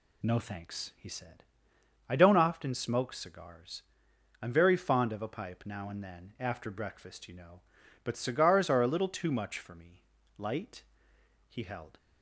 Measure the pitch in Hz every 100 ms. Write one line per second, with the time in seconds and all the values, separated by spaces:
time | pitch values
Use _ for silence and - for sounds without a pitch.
0 | _ _ 110 117 - 92 82 - - _
1 | 98 - 85 80 _ _ _ _ _ _
2 | - 131 185 196 165 - 139 123 - 120
3 | 131 - 92 80 85 82 - - _ _
4 | _ _ _ _ 120 127 185 180 - 127
5 | 120 107 110 - 92 90 104 101 101 101
6 | 98 87 92 - 123 117 113 101 101 -
7 | - - - 90 85 90 _ _ - _
8 | - - - 123 160 196 175 131 120 165
9 | 190 - 165 123 101 - - 85 85 90
10 | _ _ _ - 104 139 214 - _ _
11 | _ _ _ _ _ - 95 95 78 -
12 | _ _